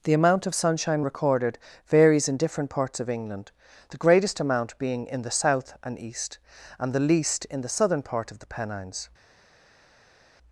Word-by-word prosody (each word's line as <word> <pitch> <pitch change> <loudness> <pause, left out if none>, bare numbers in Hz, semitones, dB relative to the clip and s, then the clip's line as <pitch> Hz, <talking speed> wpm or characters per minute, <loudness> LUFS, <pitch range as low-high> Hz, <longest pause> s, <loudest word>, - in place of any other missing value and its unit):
The 155 - +2
amount 175 +5 +4
of 180 - -2
sunshine 160 -2 +1
recorded 135 -4 0 0.3
varies 155 -2 +6
in 135 - -1
different 155 -2 -2
parts 130 -2 -4
of 125 - -6
England, 110 -4 -7 0.4
the - - -13
greatest 180 +3 +4
amount 125 -6 -1
being 125 -3 -4
in 135 -2 -7
the 120 - -9
south 135 -1 +1
and 125 -2 -8
east, 115 +1 -8 0.4
and 125 +1 -3
the 135 - 0
least 155 +1 +2
in 140 - -8
the 125 - -8
southern 180 - +1
part 115 -4 -6
of 105 - -21
the - - -20
Pennines. 95 - -9
135 Hz, 170 wpm, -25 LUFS, 120-155 Hz, 0.4 s, varies